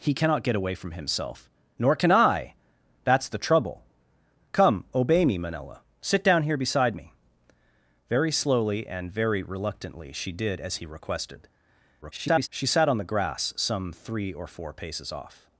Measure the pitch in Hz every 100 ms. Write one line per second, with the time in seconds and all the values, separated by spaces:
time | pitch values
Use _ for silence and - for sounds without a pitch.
0 | - 139 160 147 123 104 92 90 90 85
1 | 73 - 69 58 _ _ _ - 120 151
2 | 170 202 208 87 64 _ _ _ _ _
3 | - 135 - 104 - 160 98 - _ _
4 | _ _ _ _ _ - 190 98 - 131
5 | 123 170 160 92 85 80 67 - _ _
6 | - 196 196 170 151 147 127 143 123 87
7 | 69 _ _ _ _ _ _ _ _ _
8 | _ 123 160 143 147 123 107 104 - 92
9 | 90 104 113 101 85 95 104 - 92 -
10 | 71 - - 87 110 90 85 - 80 78
11 | - 85 - 69 _ _ _ _ _ _
12 | 76 - - 165 - - 135 165 156 117
13 | 90 107 90 67 - - - 101 92 82
14 | - 113 98 78 85 - 80 - 85 -
15 | 73 76 69 - _